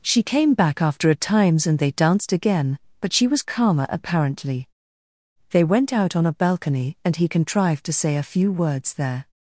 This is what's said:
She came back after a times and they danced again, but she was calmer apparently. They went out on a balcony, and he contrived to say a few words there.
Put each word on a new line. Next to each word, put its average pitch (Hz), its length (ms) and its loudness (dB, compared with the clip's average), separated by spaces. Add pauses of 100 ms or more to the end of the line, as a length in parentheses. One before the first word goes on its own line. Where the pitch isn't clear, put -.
She - 220 0
came 302 300 2
back 175 280 0
after 160 280 2
a 156 60 4
times 185 520 2
and 156 120 2
they 143 120 0
danced 165 420 0
again, 165 460 -2 (220)
but 196 120 -4
she 247 140 2
was 277 160 -2
calmer 190 460 0
apparently. 139 760 -2 (840)
They 175 120 4
went 220 300 2
out 202 220 0
on 170 100 2
a 165 80 0
balcony, 156 720 -2
and 170 120 0
he 170 120 0
contrived 170 580 0
to 160 80 -4
say 151 220 -2
a 143 80 -2
few 185 280 0
words 156 420 -4
there. 131 320 -4 (200)